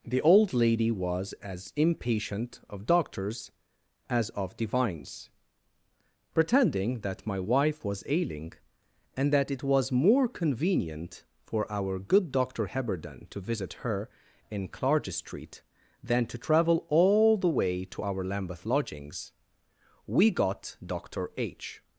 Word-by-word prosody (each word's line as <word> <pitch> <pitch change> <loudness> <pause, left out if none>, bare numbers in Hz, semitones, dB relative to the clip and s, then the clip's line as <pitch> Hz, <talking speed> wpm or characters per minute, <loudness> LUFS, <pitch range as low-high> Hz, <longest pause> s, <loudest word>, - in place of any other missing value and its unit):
The 125 +2 -1
old 195 +6 +7
lady 115 -2 +3
was 95 -2 -2
as 95 -1 -9
impatient 120 -7 -1
of 100 +1 -10
doctors 120 - 0 0.6
as 115 -3 +1
of 95 -2 -5
divines; 115 - -3 1.0
pretending 155 - +2
that 100 +1 -6
my 100 -2 -2
wife 135 +9 +1
was 100 0 -3
ailing, 85 - -2 0.6
and 140 +2 +1
that 140 -1 +3
it 135 -2 -4
was 135 -2 +2
more 210 - +5
convenient 140 - -2 0.2
for 105 -1 -3
our 95 -2 -2
good 175 - +3
Doctor 130 -4 0
Heberden 105 -5 -5
to 100 - -8
visit 95 -3 -4
her - - -2 0.4
in 100 -4 -5
Clarges - - 0
Street - - -9 0.4
than 120 0 +1
to 120 - -8
travel 165 +5 +3
all 205 +7 +6
the 185 -4 +1
way 90 - 0
to - - -8
our 95 -2 -3
Lambeth 95 -2 -5
lodgings, 75 0 -3 0.7
we 180 - +5
got - - -2
Doctor - - -6
H. - - -6
120 Hz, 130 wpm, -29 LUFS, 95-150 Hz, 1.0 s, old